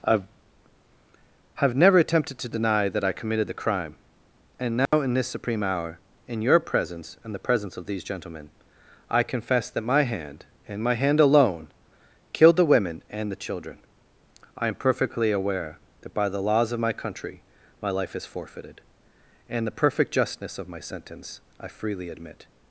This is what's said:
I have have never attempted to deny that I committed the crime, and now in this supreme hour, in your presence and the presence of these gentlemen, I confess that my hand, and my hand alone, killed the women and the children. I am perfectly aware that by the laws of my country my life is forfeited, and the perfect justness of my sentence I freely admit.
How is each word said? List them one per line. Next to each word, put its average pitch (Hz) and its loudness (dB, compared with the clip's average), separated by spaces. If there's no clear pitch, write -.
I 113 4
have 98 0
have 127 2
never 185 6
attempted 156 0
to 123 -8
deny 110 2
that 95 -2
I 95 2
committed 110 -2
the 104 -8
crime, 87 -4
and 120 -2
now 139 2
in 127 0
this 127 0
supreme 113 -4
hour, 87 -2
in 113 -4
your 139 4
presence 87 -4
and 110 -8
the - -10
presence 104 0
of 90 -10
these 98 -4
gentlemen, 82 -10
I 120 4
confess 120 -2
that 113 -4
my 127 2
hand, 82 -6
and 104 -6
my 120 2
hand 143 2
alone, 131 6
killed 165 8
the 170 4
women 104 2
and 107 -4
the 98 -8
children. 82 -8
I 117 -2
am 101 -4
perfectly 123 0
aware 95 -2
that - -14
by 104 2
the 95 -4
laws 107 2
of 117 -4
my 113 0
country - -10
my 101 -2
life 95 -4
is 95 -8
forfeited, 78 -12
and 117 -2
the 107 -8
perfect - 2
justness - -2
of 90 -10
my 87 -12
sentence - -12
I 95 -12
freely 92 -6
admit. 82 -14